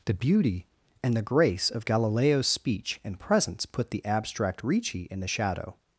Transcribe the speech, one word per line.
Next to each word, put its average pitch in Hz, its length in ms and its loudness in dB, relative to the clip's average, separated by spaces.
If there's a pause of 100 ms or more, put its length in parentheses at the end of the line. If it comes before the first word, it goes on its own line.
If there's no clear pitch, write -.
The 107 100 2
beauty 127 500 2 (380)
and 123 100 2
the 113 80 2
grace 117 480 2
of 117 160 -6
Galileo's 117 640 2
speech - 560 -2
and 98 160 -8
presence - 480 0
put - 240 -4
the 107 120 -6
abstract 104 600 -2
Ricci 131 480 -2
in 95 80 -6
the 95 80 -4
shadow. - 500 -4 (240)